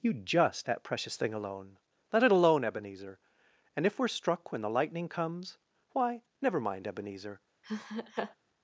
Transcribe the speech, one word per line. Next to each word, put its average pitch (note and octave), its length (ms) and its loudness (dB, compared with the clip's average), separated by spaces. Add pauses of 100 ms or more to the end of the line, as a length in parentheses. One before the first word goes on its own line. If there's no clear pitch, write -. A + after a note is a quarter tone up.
"You A3+ 100 2
just C3+ 540 2
that - 180 -2
precious - 320 -6
thing A2+ 180 -2
alone, G2 440 -8 (340)
Let A3+ 100 4
it B3 80 6
alone, E3 340 8
Ebenezer, G2 540 -6 (560)
And D3 100 0
if D#3+ 140 0
we're B3+ 80 2
struck - 460 -2
when A#2 100 -4
the G#2+ 80 -2
lightning D#3+ 380 0
comes, E3+ 500 -6 (340)
Why A#3+ 300 0 (180)
never G3 200 2
mind, G2 260 -4
Ebenezer." G2+ 540 -8 (1200)